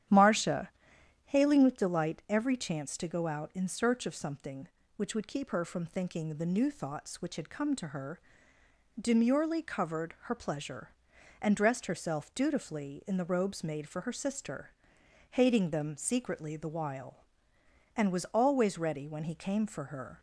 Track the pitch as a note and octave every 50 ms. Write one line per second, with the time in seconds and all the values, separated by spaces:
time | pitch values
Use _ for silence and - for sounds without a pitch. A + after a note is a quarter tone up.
0 | _ _ G3+ G3 G3 G#3+ A3 - - F3 D3 C3+ - - _ _ _ _ - -
1 | - _ _ _ _ - - C#4 C#4+ D4 D4 C#4+ C4+ C4 B3+ - G3+ F3+ F3 E3
2 | D#3 D#3+ D#3+ - _ - G#3 A3 A3+ C4+ B3+ B3 - - E3+ D3+ C#3+ - - -
3 | - E3 F3 F3 E3+ E3 D3+ D3 D#3 - _ F#3 F#3 F3+ - - A#3 A#3+ B3 A#3+
4 | - E3+ D#3 - - - C#3+ - - D3 C3+ C3+ C#3 - _ _ _ _ _ -
5 | G#3 - - A3 G3+ - - C4+ C#4 - - F3 E3+ - - F#3 E3+ - - F#3+
6 | F3+ F3 - F3 D#3 D#3+ D#3 D3 E3+ F3 F3+ G3+ B3+ D4 C#4+ - - C3+ D3 D3
7 | _ - - - - E3+ - - D#3 - - - D4 D4 C#4 - F#3 D3 C#3 C#3+
8 | C3+ C3+ E3+ - _ _ _ _ _ _ _ _ _ _ _ _ _ _ _ -
9 | - A#3 A#3 A3+ A3+ A#3+ C4 D4 D#4+ D#4+ E4 E4 D#4 - - - F3+ D#3 D#3+ D#3+
10 | E3 E3 - _ - - A#3+ - - - D3+ C#3+ - - C3 - - - _ _
11 | _ _ _ - - - - _ - G#3+ G3+ - G#3 A3 B3 - - - E3 -
12 | - F3 D#3+ D3+ - - _ - C4 D#4 D4 A#3 - - D#3 D3+ C#3+ C#3 C#3 -
13 | - - F#3+ F#3 F3+ E3 F3+ F3+ F#3 G3 G3 - - D#3+ D3+ D3+ D3 - - F3+
14 | F3+ B3 A#3 - - C#4 C4 - - - C3+ - - - _ _ _ _ _ _
15 | _ _ _ _ _ _ - - B3+ B3+ A3+ A3+ F#3 D#3 D#3+ D#3 D3 D3+ D3+ -
16 | - - A#3+ B3+ B3 - F3+ - D#3 D3+ D#3 D#3 E3 D#3+ D3+ E3 D#3 C#3+ C3+ C3+
17 | B2+ B2+ - _ _ _ _ _ _ _ _ _ _ _ _ _ _ _ _ -
18 | G#3+ F#3+ F3+ F3+ E3+ - - A3 B3 C#4+ C#4+ C4 A3+ G3+ D#3+ E3 E3 D#3+ D3+ C#3
19 | C#3 D3+ D#3 D3+ D#3+ E3+ D#3+ - - G3 G3 G#3+ A3 G3+ - - C#3 - - C3+
20 | A#2+ - D#3+ -